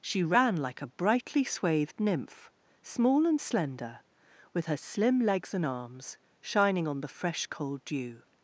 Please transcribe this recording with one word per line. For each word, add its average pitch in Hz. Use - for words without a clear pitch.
She -
ran 208
like 131
a 139
brightly 233
swathed 156
nymph, 202
small 269
and 311
slender, 127
with 170
her 156
slim 247
legs 202
and 180
arms 127
shining 196
on 139
the 143
fresh -
cold 139
dew. 123